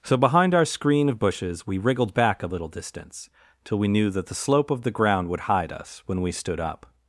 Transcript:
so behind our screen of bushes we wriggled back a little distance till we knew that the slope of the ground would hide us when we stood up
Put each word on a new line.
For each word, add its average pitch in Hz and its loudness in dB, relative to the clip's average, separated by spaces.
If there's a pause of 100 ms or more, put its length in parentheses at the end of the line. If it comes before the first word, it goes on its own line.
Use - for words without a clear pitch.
so 131 2
behind 170 4
our 170 6
screen 143 2
of 113 -4
bushes 90 -2
we 95 -2
wriggled 117 0
back 117 2
a 90 -6
little 85 -6
distance - -14 (360)
till 107 -2
we 101 2
knew 104 4
that 95 -4
the - -10
slope 143 0
of 120 -4
the 120 -2
ground 101 2
would 87 -4
hide 90 0
us - -16
when 92 -4
we 90 -2
stood 85 -6
up 80 -8 (220)